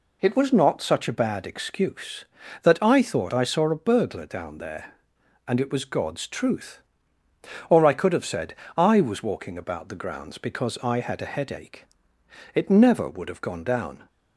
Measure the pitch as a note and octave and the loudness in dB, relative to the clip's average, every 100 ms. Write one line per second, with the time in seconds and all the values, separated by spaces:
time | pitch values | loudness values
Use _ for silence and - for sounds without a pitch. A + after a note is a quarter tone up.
0 | _ _ F#3+ B3+ C#4 G#3+ D3 - - D3 | _ _ 0 2 4 6 4 2 0 0
1 | - A#2 A2 G2+ F2 - - - F#3+ - | 0 -2 -2 -2 -8 -12 -12 -4 -4 -4
2 | - - - _ - - E3+ E3 G#3+ C#4 | -16 -16 -18 _ -20 2 4 4 4 4
3 | - C3 F2+ B2 B2 - D#3 D#3 - A#3+ | 2 -2 -2 -2 -2 0 -2 -2 0 0
4 | E3 F#2+ D#2 F#2+ E2 D2+ E2 D#2 - _ | 0 -6 -10 -10 -10 -12 -12 -12 -16 _
5 | _ _ _ _ - B2 C3+ C3+ - C#3 | _ _ _ _ -4 -2 -2 -6 -4 -4
6 | D#2+ F2 - - B3+ - - - _ _ | -4 -8 -12 -4 -2 -2 -8 -20 _ _
7 | _ _ _ _ - - - E3 D3+ C3 | _ _ _ _ -20 -20 4 6 6 4
8 | F#3+ E3 - F2+ E2 - - - F#3 A3 | 0 0 -4 -6 -8 -12 -8 2 4 4
9 | C3+ G2 F2+ - - F2+ F2 F2 E2+ F#2 | 2 -2 -6 -6 -8 -10 -8 -8 -8 -10
10 | F#2+ C#2+ D2+ - A#2+ - A#2+ - B2 A#2+ | -8 -8 -12 -10 -10 -4 -4 -2 -2 -2
11 | A#2 F#2+ F#2+ - C#3 D#2+ D2+ - _ _ | -4 -8 -6 -6 -6 -10 -14 -20 _ _
12 | _ _ _ - - D#3+ E3+ G3+ B3 A#3 | _ _ _ -20 -4 -4 4 8 8 4
13 | D2 F2+ E2+ F2+ - F#2 - B2 E2 C2+ | -4 -8 -12 -8 -8 -6 -4 -4 -4 -12
14 | _ _ _ | _ _ _